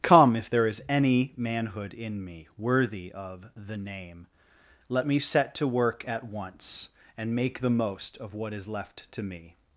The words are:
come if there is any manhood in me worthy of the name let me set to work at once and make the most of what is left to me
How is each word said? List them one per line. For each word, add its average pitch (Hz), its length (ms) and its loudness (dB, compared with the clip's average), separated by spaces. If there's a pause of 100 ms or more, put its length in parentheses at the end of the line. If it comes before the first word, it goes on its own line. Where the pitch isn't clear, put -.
come 143 340 10
if 113 140 -4
there 117 180 2
is 107 220 -4
any 135 480 2
manhood 113 560 -4
in 107 320 -8
me 85 220 -14 (100)
worthy 107 540 0
of 95 440 -14
the 104 220 -10
name 92 500 -12 (640)
let 127 180 0
me 143 120 2
set 139 380 0
to 147 120 -2
work 120 400 0
at 117 160 -6
once 101 640 -10 (280)
and 113 200 -4
make 127 240 -2
the 127 100 0
most 110 480 -2
of 107 140 -14
what 107 220 -8
is 101 140 -10
left - 440 -10
to - 100 -8
me 85 360 -12 (200)